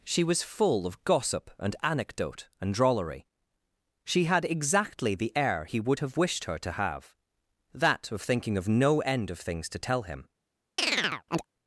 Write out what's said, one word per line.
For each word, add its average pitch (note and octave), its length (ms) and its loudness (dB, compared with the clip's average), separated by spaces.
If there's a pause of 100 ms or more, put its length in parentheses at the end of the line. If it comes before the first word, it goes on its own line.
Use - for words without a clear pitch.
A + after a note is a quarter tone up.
She - 200 0
was E3+ 200 2
full A#2+ 440 2
of - 160 -8
gossip - 560 0
and G#2 240 0
anecdote A#2 680 -4 (100)
and G2 140 -2
drollery; G2+ 540 0 (760)
she F3+ 200 2
had E3+ 220 2
exactly D#3 680 0
the A2 220 -2
air G#2 300 0
he - 140 -4
would B2+ 220 2
have C3+ 180 -6
wished E3+ 280 0
her E2+ 160 -4
to F#2 100 -4
have E2+ 460 -4 (580)
that C#3+ 380 0
of G#2+ 100 -4
thinking A#2 340 0
of F#2 120 0
no C3+ 320 4
end B2 320 -2
of E2+ 80 -8
things E2 300 -6
to G2+ 100 -8
tell B2+ 240 -2
him. C#2 240 -10 (1400)